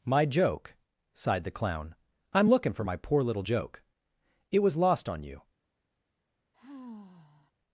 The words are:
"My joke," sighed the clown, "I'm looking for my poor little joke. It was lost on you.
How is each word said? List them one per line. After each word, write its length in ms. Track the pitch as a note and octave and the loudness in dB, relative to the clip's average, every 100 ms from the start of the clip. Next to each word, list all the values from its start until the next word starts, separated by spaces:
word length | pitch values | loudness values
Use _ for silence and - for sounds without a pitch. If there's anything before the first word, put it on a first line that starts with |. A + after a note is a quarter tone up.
"My 220 | A#2+ C3+ | 2 2
joke," 500 | D3+ C#3 E3 D2+ - _ _ _ _ | 2 2 2 0 -10 _ _ _ _
sighed 300 | - - F#2+ | -6 -2 0
the 80 | E2+ | -2
clown, 420 | - G#2 D#2+ D#2 - _ _ _ | -4 -4 -4 -8 -16 _ _ _
"I'm 160 | F#3+ G#3+ | 2 4
looking 240 | B3+ B2+ | 4 2
for 140 | - | -2
my 100 | G2 | -4
poor 260 | F2+ - D3 | -4 0 0
little 220 | A#2+ G#2 | 2 -2
joke. 420 | G2 A2+ C2 - _ _ _ _ _ _ _ | -2 -2 -2 -14 _ _ _ _ _ _ _
It 80 | G3 | 2
was 160 | G3+ D3+ | 2 2
lost 320 | F#3 F3 - | 2 2 -2
on 160 | D#2+ | -8
you. 200 | D2 C2+ _ _ _ _ _ _ _ _ _ _ _ _ B3 C#4 B3+ G#3+ G3 F3 D3+ D3+ D3 _ _ | -10 -14 _ _ _ _ _ _ _ _ _ _ _ _ -20 -16 -14 -16 -18 -20 -20 _ _ _ _